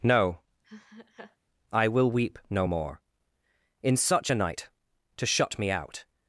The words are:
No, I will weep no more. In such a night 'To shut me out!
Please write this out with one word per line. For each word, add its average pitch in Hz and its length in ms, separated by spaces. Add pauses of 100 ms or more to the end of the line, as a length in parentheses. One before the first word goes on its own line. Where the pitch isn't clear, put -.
No, 104 360 (1300)
I 110 160
will 123 220
weep 120 300 (120)
no 95 160
more. 80 380 (800)
In 131 140
such - 360
a - 40
night 95 360 (460)
'To 123 100
shut - 320
me 101 120
out! 87 340 (240)